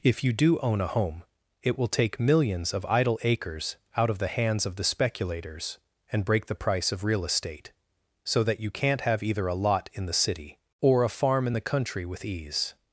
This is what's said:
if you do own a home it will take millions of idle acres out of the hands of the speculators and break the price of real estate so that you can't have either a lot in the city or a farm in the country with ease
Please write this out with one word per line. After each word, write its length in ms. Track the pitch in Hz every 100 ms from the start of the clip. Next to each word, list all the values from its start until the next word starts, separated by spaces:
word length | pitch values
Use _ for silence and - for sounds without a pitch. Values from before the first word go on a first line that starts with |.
if 200 | 135 -
you 100 | 131
do 240 | 110 156 165
own 220 | 127 104
a 60 | 92
home 360 | 117 90 80 - _ _ _
it 160 | 123 120
will 100 | 120
take 320 | - 113 -
millions 540 | 120 160 127 90 85
of 120 | 98
idle 340 | - 117 123 113
acres 540 | 117 117 87 78 - - _
out 140 | - 113
of 80 | 98
the 100 | 98
hands 380 | - 113 107
of 100 | 101
the 80 | 92
speculators 920 | 98 - 127 - 92 85 82 78 - - _ _ _
and 140 | 113
break 220 | 98 110 -
the 80 |
price 360 | 107 - 95 -
of 120 | 95
real 200 | 104 107
estate 480 | 85 - 85 76 - _ _ _ _ _
so 200 | - 123
that 160 | 110 107
you 120 | 107
can't 300 | - 139 139
have 200 | 123 110
either 240 | 107 104
a 80 | 92
lot 360 | 90 101 98 -
in 140 | - 92
the 60 |
city 440 | - - 87 73 - _ _
or 240 | 139 127
a 60 | 120
farm 360 | - 135 135
in 100 | 127
the 80 | 113
country 440 | - 143 120 95
with 180 | 87 90
ease 520 | 107 90 76 71 - - _